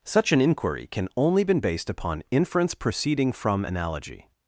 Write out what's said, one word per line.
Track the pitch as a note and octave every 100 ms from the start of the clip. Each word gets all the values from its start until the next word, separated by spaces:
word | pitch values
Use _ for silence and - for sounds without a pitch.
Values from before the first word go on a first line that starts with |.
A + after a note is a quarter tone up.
Such | - - -
an | C#3+
inquiry | C#3 - F2+ C2+ A#1+
can | - F#2
only | - D3+ F#3+
been | G3 E3
based | G2+ E2+ -
upon | F2+ F2 D#2 -
inference | C3 F3 F3+ F3
proceeding | - A2+ - D3 C#3+ C3
from | - A2 G2+
analogy. | G2+ F2+ E2+ D2+ C2 G1+ _ _